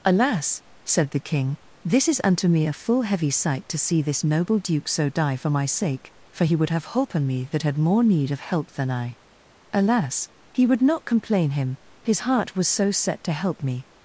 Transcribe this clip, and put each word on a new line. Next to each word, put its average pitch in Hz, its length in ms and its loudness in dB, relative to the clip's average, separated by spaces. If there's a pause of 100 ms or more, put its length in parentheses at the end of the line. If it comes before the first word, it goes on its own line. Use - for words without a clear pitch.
Alas, 196 600 0 (200)
said 151 280 0
the 147 80 -2
king, 135 400 -2 (260)
this 220 220 2
is 311 160 0
unto 185 240 2
me 160 180 4
a 151 80 -2
full 247 300 0
heavy 185 260 0
sight 135 400 -2
to 160 80 -4
see 160 240 0
this 143 220 -2
noble 165 340 0
duke 160 300 -2
so 147 220 0
die 139 280 0
for 151 140 -4
my 143 160 0
sake, - 480 -4 (180)
for 175 140 0
he 165 100 2
would 156 160 0
have 160 160 -2
holpen 185 400 -2
me 131 200 -2
that 151 180 -4
had 147 140 0
more 185 260 2
need 160 260 2
of 139 100 -2
help 156 320 -4
than 131 200 -4
I. 120 260 -6 (560)
Alas, 202 560 0 (240)
he 254 140 4
would 247 140 2
not 311 240 2
complain 202 460 2
him, 131 260 -2 (260)
his 220 180 0
heart 240 380 -2
was 180 100 0
so 202 240 0
set - 320 -2
to 170 80 -2
help 160 320 -4
me. 131 240 -4 (160)